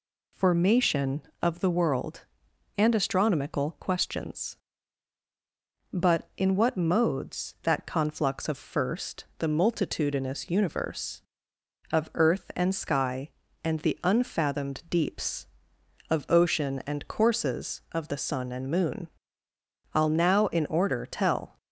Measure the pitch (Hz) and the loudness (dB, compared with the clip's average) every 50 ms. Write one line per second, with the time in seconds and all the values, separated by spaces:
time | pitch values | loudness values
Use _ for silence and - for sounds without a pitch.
0 | _ _ _ _ _ _ _ _ - 185 175 170 170 190 226 254 - - - 139 | _ _ _ _ _ _ _ _ 2 2 4 4 4 4 4 4 2 2 0 0
1 | 139 135 135 170 - - _ _ - 175 170 175 - 185 170 175 175 160 139 127 | 0 0 -2 -4 -6 -12 _ _ -2 -2 -2 0 -2 0 2 2 2 2 0 0
2 | - - - - - _ _ _ _ _ _ _ _ _ _ - 208 233 226 214 | -2 -6 -10 -12 -20 _ _ _ _ _ _ _ _ _ _ 2 2 4 4 2
3 | - - - 185 208 226 190 147 139 151 - 147 139 156 - _ - - 180 180 | 0 0 2 2 2 4 2 0 -2 -2 -2 -2 -2 -2 -4 _ -4 -2 -2 -2
4 | - - - - - - - - - - - _ _ _ _ _ _ _ _ _ | -2 -4 -4 -6 -6 -8 -10 -10 -10 -12 -12 _ _ _ _ _ _ _ _ _
5 | _ _ _ _ _ _ _ _ _ _ _ _ _ _ _ _ _ _ - 180 | _ _ _ _ _ _ _ _ _ _ _ _ _ _ _ _ _ _ -4 0
6 | 170 180 170 165 - _ _ - 202 190 190 185 220 254 254 190 170 160 175 220 | 2 2 2 2 0 _ _ 0 0 2 4 4 2 2 2 0 2 2 4 2
7 | 247 170 135 135 - - - - - - - _ - 165 156 - - - - 170 | 2 2 0 -2 -6 -8 -10 -12 -12 -12 -14 _ 0 0 0 0 -2 -4 -2 -2
8 | 151 151 - - 156 135 139 - - - 143 - - - - 151 127 127 151 190 | -2 -2 -2 0 -2 -2 -2 -2 -6 -6 -6 -6 -10 -4 -2 -2 0 0 -2 -6
9 | - - - - - _ _ _ 170 156 151 151 180 233 - - - - - - | -8 -10 -12 -14 -18 _ _ _ -2 0 2 2 2 2 2 0 -4 -4 -2 -2
10 | 151 143 139 135 135 131 139 - - - 170 208 208 - - - - - - - | -2 0 0 -2 -4 -4 -6 -8 -4 -2 0 0 0 0 0 -4 -4 -4 -6 -8
11 | - - - - _ _ _ _ _ _ _ _ _ _ _ _ _ - - 160 | -10 -10 -12 -14 _ _ _ _ _ _ _ _ _ _ _ _ _ -2 -2 -2
12 | 151 - - - 160 156 180 196 - - - - 180 185 190 - - - 156 139 | -2 -2 2 4 4 4 4 2 -4 -8 -2 0 0 0 0 -4 -2 -2 0 0
13 | 135 127 127 131 139 - _ _ _ _ _ _ - 165 160 156 - 156 151 - | 0 0 -2 -6 -8 -10 _ _ _ _ _ _ -2 -2 -2 0 0 0 -2 0
14 | - 180 202 240 254 - - - 156 143 139 147 139 139 135 - - - - 175 | 0 2 2 2 0 0 -2 0 0 0 0 -2 -4 -4 -6 -10 -6 -2 0 0
15 | 151 - - - - - - - - - _ _ _ _ _ _ _ _ _ _ | 0 0 -4 -6 -8 -8 -8 -8 -14 -18 _ _ _ _ _ _ _ _ _ _
16 | - _ 160 156 139 - 170 170 175 170 - - 147 139 135 135 - - 147 147 | -4 _ -2 -2 0 4 4 4 4 4 0 -2 -2 -2 -2 -4 -4 -4 -6 -6
17 | - - - - 214 233 220 - - 139 120 131 143 - - - _ _ - 165 | -6 -8 0 2 2 2 2 0 -2 -2 -2 -4 -6 -8 -12 -12 _ _ -6 -6
18 | 156 - 147 139 - - 156 131 127 127 123 127 131 131 151 185 185 143 - - | -4 -4 -6 -6 -4 -4 -4 -4 -4 -4 -6 -6 -4 -2 0 0 0 0 -2 -6
19 | - - _ _ _ _ _ _ _ _ _ _ _ _ _ _ _ _ - 156 | -10 -12 _ _ _ _ _ _ _ _ _ _ _ _ _ _ _ _ 0 0
20 | 156 156 156 160 170 175 190 208 214 - - 170 151 - 156 165 190 190 139 120 | 2 2 2 2 4 4 4 4 2 2 0 0 -2 0 0 0 0 0 0 -4
21 | 120 - - - 196 180 135 - - - _ _ _ _ | -4 -8 -4 0 2 2 2 0 -4 -8 _ _ _ _